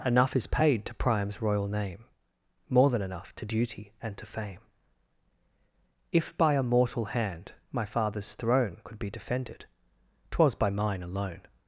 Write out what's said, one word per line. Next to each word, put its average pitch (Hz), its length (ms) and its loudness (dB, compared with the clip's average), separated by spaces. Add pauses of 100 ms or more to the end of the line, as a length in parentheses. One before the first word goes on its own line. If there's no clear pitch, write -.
Enough 123 320 4
is 127 120 2
paid 143 400 2
to - 80 -10
Priam's 104 480 0
royal 104 240 2
name, 101 380 -4 (640)
More 131 200 6
than 113 140 0
enough 92 320 -8
to - 100 -6
duty 110 560 -2
and 107 160 -6
to - 100 -10
fame. 104 340 -8 (1500)
If - 240 0
by 156 180 4
a 135 80 2
mortal 123 440 2
hand 98 480 -4 (180)
my 117 120 -2
father's 107 500 -2
throne 117 500 0
Could - 160 -12
be 101 100 -4
defended, - 560 -8 (640)
'twas 151 240 4
by 104 160 0
mine 98 320 -2
alone. 90 380 -6 (260)